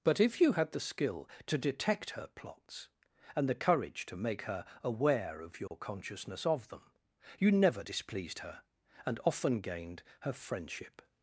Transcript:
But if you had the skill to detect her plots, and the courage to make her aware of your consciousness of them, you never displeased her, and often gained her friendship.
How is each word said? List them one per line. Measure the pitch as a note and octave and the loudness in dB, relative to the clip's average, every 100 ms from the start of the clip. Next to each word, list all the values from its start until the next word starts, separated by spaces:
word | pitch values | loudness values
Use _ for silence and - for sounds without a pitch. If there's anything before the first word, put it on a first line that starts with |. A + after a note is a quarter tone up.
But | - D3+ | 4 6
if | A#3 - | 4 6
you | E4 | 4
had | F3 D#3+ | 6 0
the | D3 | -2
skill | - - C3+ E2+ C2+ - | -6 -2 -2 -2 -12 -16
to | - D3 | -4 0
detect | C#3+ - - G#3 - | 0 0 0 0 -4
her | - - | -8 -10
plots, | - - - _ - - _ _ _ - | -12 -14 -16 _ -18 -18 _ _ _ -6
and | - C3+ | -2 0
the | |
courage | B2+ - D#3+ E2+ - - | 2 4 2 2 -8 -10
to | F2+ | -4
make | A2+ G#2 | -4 -2
her | - F#2+ - - | -4 -6 -8 -6
aware | C3 A2 D3 B2+ F2+ D#2 | -4 2 4 4 0 -8
of | E2 - | -12 -10
your | F#2+ E2 | -10 -8
consciousness | - G2 - G2+ - F#2+ | -8 -8 -8 -10 -8 -2
of | E3 D3+ G#2+ | 0 0 -2
them, | - _ _ _ _ - - | -16 _ _ _ _ -20 2
you | G3+ | 6
never | G3 F#3+ G#2 | 8 6 6
displeased | F2 - - G2+ E2+ - | -6 -8 -4 -6 -6 -10
her, | F2+ - _ _ _ - | -12 -14 _ _ _ -8
and | - A#2 | -4 2
often | E3+ - D3 A#2 | 0 2 0 0
gained | F#2+ F2 E2+ F2 - - | -2 -6 -6 -12 -16 -8
her | C#3+ | -8
friendship. | - - G2+ E2 - - - _ _ | -8 -6 -6 -6 -12 -12 -18 _ _